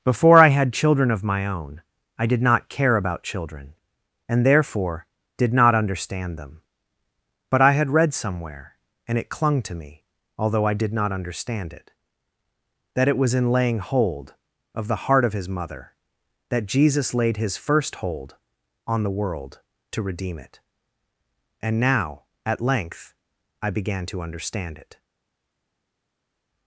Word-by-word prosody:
Before 165 +7 +8
I 160 - +12
had 140 -4 +2
children 140 -4 +3
of 110 -3 -2
my 100 -2 -1
own, 85 -5 -8 0.3
I 115 - -1
did 120 0 +1
not 120 -2 +3
care 135 -5 +2
about 90 -4 -3
children, 75 -6 -9 0.5
and 120 +1 +1
therefore 105 - +2 0.3
did 120 -2 +1
not 120 -2 +6
understand 95 -5 -3
them; 75 +2 -17 0.9
but 130 0 +3
I 135 +1 +8
had 145 -1 0
read 160 +1 +4
somewhere, 85 - -8 0.3
and 115 0 -1
it - - -9
clung 150 -3 0
to 95 -5 -9
me 75 -2 -15 0.4
although 110 0 0
I 105 - +1
did 105 0 -3
not 105 -2 -2
understand 95 +1 -7
it, - - -20 1.0
that 130 +1 +2
it 140 - +2
was 130 -2 +1
in 125 -1 +1
laying 125 -2 +1
hold 100 - -2 0.4
of 110 -2 -7
the 110 -5 -4
heart 135 -1 +4
of 120 -3 0
his 95 -4 -6
mother 90 -4 -9 0.6
that 120 -3 -2
Jesus 140 +5 +2
laid 115 -2 0
his 105 -4 -3
first 150 -1 -1
hold 65 0 -8 0.5
on 115 -1 -1
the 100 -1 -3
world 85 -10 -6 0.3
to - - -4
redeem 95 -4 -7
it; - - -22 1.0
and 110 0 -2
now 95 - 0 0.2
at 110 0 -3
length 120 -9 -3 0.5
I 105 - -2
began 95 -3 -5
to 95 -3 -7
understand 85 0 -8
it. - - -24
110 Hz, 155 wpm, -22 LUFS, 90-125 Hz, 1.0 s, I